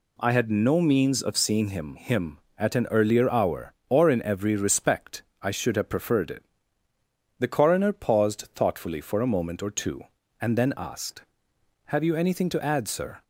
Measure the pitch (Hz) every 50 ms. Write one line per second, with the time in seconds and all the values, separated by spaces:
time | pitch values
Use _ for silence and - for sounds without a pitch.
0 | _ _ _ - - 120 120 123 117 110 107 104 110 127 151 175 175 151 139 135
1 | 135 135 135 117 - 107 - - - - 107 110 107 98 95 90 76 73 65 -
2 | - - 123 101 87 78 76 - _ _ _ - 104 110 - 127 117 - 107 110
3 | 107 107 117 117 123 127 117 120 101 90 76 64 58 - _ _ _ _ 123 143
4 | 170 165 131 113 - 107 104 90 98 107 107 101 101 101 - - _ 151 107 -
5 | _ - - - _ _ _ _ - 98 101 - - 123 101 104 98 _ - 90
6 | - - - 104 85 - - - _ _ _ _ _ _ _ _ _ _ _ _
7 | _ _ _ _ _ _ _ _ 123 120 - - 147 160 180 190 202 208 202 _
8 | - - 117 104 104 107 104 - - - _ - 107 92 - - - 87 80 78
9 | - - - 104 123 127 107 90 82 85 85 - 101 104 - - - 95 71 -
10 | - _ _ _ _ _ _ _ 110 113 117 117 123 139 - - 170 143 - -
11 | - - _ - _ _ _ _ _ _ _ _ _ _ _ _ _ - - 147
12 | 151 165 160 156 170 185 180 - 185 170 - 160 - 143 151 143 110 - - -
13 | 71 62 - - _